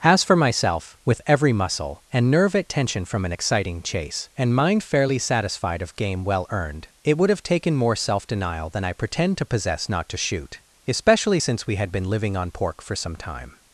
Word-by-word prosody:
As 175 +3 +8
for 190 - +6
myself, 115 - +1
with 120 - +2
every 145 -2 +5
muscle 90 -8 -3
and 125 -1 +3
nerve 185 +7 +5
at 195 -4 +1
tension 115 -9 -1
from 100 +1 -4
an 90 - -4
exciting 90 -1 -1
chase, 85 -4 -5
and 125 -2 +1
mind 185 +11 +3
fairly 135 -4 +2
satisfied 100 -7 -1
of 90 - -9
game 95 -4 -3
well 95 -2 -1
earned, 80 -6 -6
it 150 0 +3
would 195 +4 +4
have 205 - +1
taken 175 -2 +1
more 115 -4 +2
self 100 -1 -1
denial 85 -7 -4
than 100 +2 -5
I 90 - -2
pretend 170 - -1
to 155 - -2
possess 115 -6 -2
not - - -3
to - - -7
shoot, - - -4 0.3
especially 215 -5 +4
since 125 -8 -1
we 105 - -1
had 100 -3 -3
been 95 -1 -3
living 110 -2 -1
on 90 -1 -4
pork - - -5
for - - -7
some 80 - -5
time. - - -12
110 Hz, 210 wpm, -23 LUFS, 95-150 Hz, 0.3 s, As